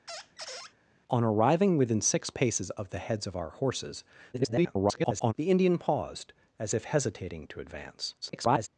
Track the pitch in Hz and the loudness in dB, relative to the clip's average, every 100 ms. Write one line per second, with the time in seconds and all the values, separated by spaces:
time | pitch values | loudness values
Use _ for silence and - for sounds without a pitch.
0 | - 679 - - - 523 1077 _ _ _ | -12 -12 -14 -16 -14 -14 -16 _ _ _
1 | - 123 117 104 117 170 202 160 120 110 | -2 2 4 6 6 6 4 4 4 2
2 | - 127 - - 123 - 92 - 95 95 | 2 0 -4 0 0 0 -6 -8 -8 -8
3 | - 110 104 87 80 - 131 - 73 71 | -4 -4 -2 -6 -8 -2 -2 -2 -10 -12
4 | _ - - 123 120 117 175 98 101 101 | _ -20 -12 -4 0 2 0 2 0 2
5 | 123 113 117 110 165 185 185 175 - 143 | -2 0 0 0 2 4 4 2 0 0
6 | 71 69 - _ _ _ 110 113 - 147 | -2 -10 -16 _ _ _ -2 -2 0 0
7 | 127 - 90 82 71 - 69 76 67 - | 0 -4 -10 -10 -12 -12 -12 -12 -14 -10
8 | - - - - 117 131 107 | -12 -10 -12 -2 2 2 2